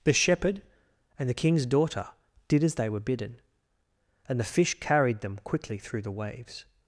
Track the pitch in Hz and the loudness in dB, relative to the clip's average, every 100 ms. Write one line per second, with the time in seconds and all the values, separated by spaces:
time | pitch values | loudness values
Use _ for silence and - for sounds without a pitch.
0 | - 135 - 175 180 196 - _ _ _ | 4 2 4 2 2 -2 -12 _ _ _
1 | _ - 127 120 160 165 123 139 156 - | _ -6 -4 2 2 2 2 2 2 -2
2 | - _ _ _ _ 147 160 - 110 107 | -10 _ _ _ _ 2 2 0 -2 -2
3 | 107 127 107 120 _ _ _ _ _ _ | -4 -4 -6 -12 _ _ _ _ _ _
4 | _ _ - 123 113 - 175 - - 147 | _ _ -4 -2 0 2 0 -2 0 4
5 | 131 107 101 98 - - - 104 - 110 | 4 0 -6 -10 -4 -4 -4 -10 -6 -6
6 | 104 98 104 127 120 - - _ | -6 -6 -8 -10 -16 -18 -20 _